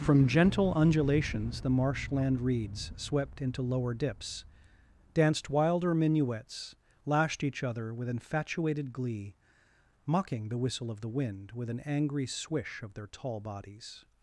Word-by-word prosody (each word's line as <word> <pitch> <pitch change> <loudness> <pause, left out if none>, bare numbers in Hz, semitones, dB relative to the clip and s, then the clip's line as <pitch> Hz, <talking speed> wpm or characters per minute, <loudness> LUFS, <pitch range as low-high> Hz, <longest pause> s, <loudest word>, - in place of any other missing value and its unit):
From 140 -2 +7
gentle 185 +7 +5
undulations 150 -7 +3
the 135 - -3
marshland 130 0 +2
reeds 115 -5 -2
swept 140 +8 -3
into 130 0 -3
lower 125 -1 -1
dips, 115 - -5 0.7
danced 155 -1 +4
wilder 170 +4 +3
minuets, 155 -8 0 0.3
lashed 150 +2 +2
each 140 -1 -2
other 115 -2 -5
with 120 +1 -6
infatuated 150 +3 -2
glee, 110 -6 -6 0.7
mocking 145 - 0
the 120 +2 -4
whistle 120 -1 -2
of 105 -2 -8
the 115 - -7
wind 105 -6 -4
with 120 0 -7
an 120 +1 -5
angry 145 -2 -1
swish 155 +4 -5
of 110 -4 -13
their 105 0 -12
tall 105 +4 -8
bodies. 100 +1 -12
130 Hz, 140 wpm, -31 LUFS, 115-150 Hz, 0.7 s, From